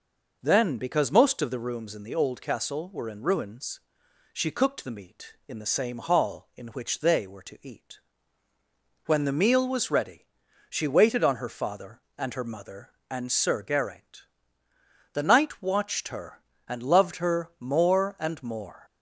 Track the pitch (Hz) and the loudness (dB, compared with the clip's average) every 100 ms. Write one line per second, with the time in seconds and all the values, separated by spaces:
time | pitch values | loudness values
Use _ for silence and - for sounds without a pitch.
0 | _ _ _ _ 131 202 214 120 127 156 | _ _ _ _ 2 4 4 0 -2 0
1 | 131 170 269 - 131 120 120 120 110 104 | 4 6 6 2 -2 -2 -4 -6 -8 -12
2 | 104 160 139 123 - 120 - 147 185 180 | -6 -2 0 -2 -4 -4 -2 -6 -6 -6
3 | 113 104 135 185 104 120 - - _ _ | -6 -4 0 0 -2 -10 -12 -12 _ _
4 | _ _ _ - 160 - 269 - 131 107 | _ _ _ -6 -4 2 0 0 -10 -10
5 | 92 _ - - - 113 107 - 123 120 | -14 _ -20 -20 -14 -8 -4 -2 -4 -6
6 | 131 175 107 85 _ - 117 127 117 - | 2 2 2 -4 _ -16 -10 -8 -6 0
7 | 160 151 98 98 - - 139 117 _ - | 2 2 0 -12 -16 -16 -16 -16 _ -20
8 | _ _ _ _ _ _ _ _ _ _ | _ _ _ _ _ _ _ _ _ _
9 | - 151 143 139 214 254 254 254 - 139 | 0 2 2 2 4 4 2 -2 2 0
10 | 98 82 _ _ _ _ _ - 151 143 | 0 -10 _ _ _ _ _ -4 2 6
11 | 220 240 156 113 120 - 113 101 98 113 | 6 6 2 2 -6 -4 -4 -4 -14 -16
12 | _ - 131 131 117 110 101 98 120 _ | _ -8 -6 -4 -6 -8 -12 -14 -16 _
13 | _ 127 123 - - 117 101 147 113 - | _ -8 -2 0 2 0 0 -2 -2 -8
14 | _ - _ _ _ _ _ _ _ _ | _ -20 _ _ _ _ _ _ _ _
15 | _ - 151 254 302 - 185 196 202 - | _ -4 4 4 4 -4 -2 -2 -2 -6
16 | - 113 85 - _ _ - 123 127 175 | -6 -10 -10 -16 _ _ -8 -6 6 6
17 | 180 - 175 170 165 _ 127 147 175 190 | 6 0 0 0 -4 _ -2 2 4 4
18 | 196 196 160 165 123 110 95 - - _ | 0 -4 -6 -6 -6 -6 -8 -14 -20 _